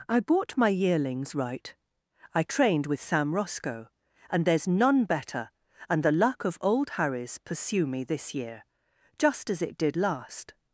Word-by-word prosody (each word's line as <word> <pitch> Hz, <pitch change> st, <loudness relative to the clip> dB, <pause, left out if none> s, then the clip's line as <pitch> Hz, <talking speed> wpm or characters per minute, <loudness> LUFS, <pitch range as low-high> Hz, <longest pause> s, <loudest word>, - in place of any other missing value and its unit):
I 235 Hz, +1 st, +4 dB
bought 330 Hz, +5 st, +1 dB
my 230 Hz, -4 st, +6 dB
yearlings 155 Hz, -9 st, 0 dB
right. 130 Hz, -2 st, -5 dB, 0.6 s
I 165 Hz, -, +3 dB
trained 165 Hz, -, +2 dB
with 145 Hz, -2 st, -2 dB
Sam 150 Hz, -2 st, +1 dB
Roscoe, 145 Hz, -, -4 dB, 0.4 s
and 175 Hz, -2 st, +1 dB
there's 165 Hz, -1 st, +3 dB
none 245 Hz, +8 st, +5 dB
better, 135 Hz, -, -3 dB, 0.4 s
and 165 Hz, -3 st, +1 dB
the 155 Hz, -, +5 dB
luck 230 Hz, +11 st, +2 dB
of 180 Hz, -4 st, -2 dB
old 235 Hz, +9 st, +2 dB
Harry's 125 Hz, -7 st, -2 dB
pursue 170 Hz, +1 st, 0 dB
me 130 Hz, -1 st, -4 dB
this 155 Hz, +1 st, -3 dB
year, 115 Hz, -5 st, -8 dB, 0.5 s
just 300 Hz, -7 st, +2 dB
as 185 Hz, -4 st, -2 dB
it 165 Hz, -, -4 dB
did 155 Hz, -1 st, 0 dB
last. 175 Hz, -, -3 dB
165 Hz, 160 wpm, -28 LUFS, 140-205 Hz, 0.6 s, my